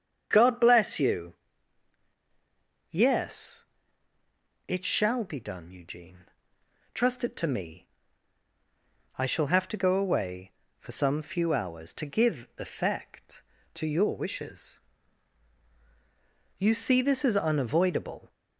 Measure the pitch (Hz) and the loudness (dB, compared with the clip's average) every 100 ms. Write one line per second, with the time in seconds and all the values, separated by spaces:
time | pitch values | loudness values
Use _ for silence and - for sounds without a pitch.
0 | _ _ _ 208 247 233 240 240 202 - | _ _ _ 6 6 6 6 6 4 0
1 | 131 95 87 - _ _ _ _ _ _ | 0 0 -6 -16 _ _ _ _ _ _
2 | _ _ _ _ _ _ _ _ _ 160 | _ _ _ _ _ _ _ _ _ 2
3 | 254 208 95 - - - _ _ _ _ | 4 2 -2 -10 -14 -16 _ _ _ _
4 | _ _ _ _ _ _ - 185 - - | _ _ _ _ _ _ -6 -6 -4 0
5 | 214 254 190 143 110 92 82 92 85 92 | 0 0 -4 -6 -6 -8 -10 -16 -14 -16
6 | 85 90 - _ _ _ _ _ _ - | -16 -20 -20 _ _ _ _ _ _ -2
7 | 247 247 240 - 160 117 82 87 _ _ | -2 0 -6 -2 -2 -2 -4 -14 _ _
8 | _ _ _ _ _ _ _ _ _ _ | _ _ _ _ _ _ _ _ _ _
9 | _ - 131 - 143 180 - 196 185 190 | _ -4 -2 0 2 0 0 -2 2 2
10 | 196 139 95 90 98 _ _ _ - - | 2 0 0 -6 -12 _ _ _ -12 -2
11 | 139 147 151 - 170 135 95 82 80 - | 0 0 -4 -2 0 0 -2 -8 -10 -8
12 | 147 208 233 143 113 - - - 185 175 | -4 2 2 0 -14 -12 -12 -4 -2 -2
13 | - - _ - _ _ _ - 156 151 | -8 -20 _ -20 _ _ _ -6 -2 0
14 | 202 104 180 - - 95 - - _ _ | 0 0 -6 -6 -10 -12 -18 -20 _ _
15 | _ _ _ _ _ _ _ _ _ _ | _ _ _ _ _ _ _ _ _ _
16 | _ _ _ _ _ _ 202 220 - 254 | _ _ _ _ _ _ 2 2 2 2
17 | 254 262 262 196 165 151 120 156 185 147 | 4 2 2 2 2 0 2 2 2 0
18 | - - - _ _ | -6 -12 -18 _ _